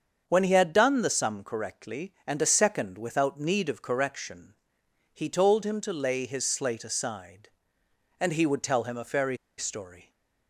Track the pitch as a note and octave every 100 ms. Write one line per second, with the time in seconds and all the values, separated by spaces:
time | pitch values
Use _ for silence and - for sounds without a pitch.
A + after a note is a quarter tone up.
0 | _ _ _ F3+ F#3+ F#3 F3+ G3+ B3 C#4
1 | E3+ - A2+ G#2 G2 A2+ G2 _ - A#2+
2 | F#3 _ - D3 D#3 - G#3 D#3 G#2 F#2+
3 | A#2 - C#3 C#3+ D3 G3+ D#3+ A2+ - B2
4 | C#3 - - F2 F2+ _ _ _ _ _
5 | _ - D#3 F3 G3 G#3+ G3+ G#3+ G#3 D#3+
6 | C3 C3 B2 C3 - - C3+ A2+ A2+ -
7 | B2+ G#2 F2+ F#2 - _ _ _ _ _
8 | _ _ F3+ D#3+ D#3+ C#3 - C3 A#2 A#2+
9 | A#2 C#3+ C3+ B2+ _ - - A2 F2+ F2+
10 | _ _ _ _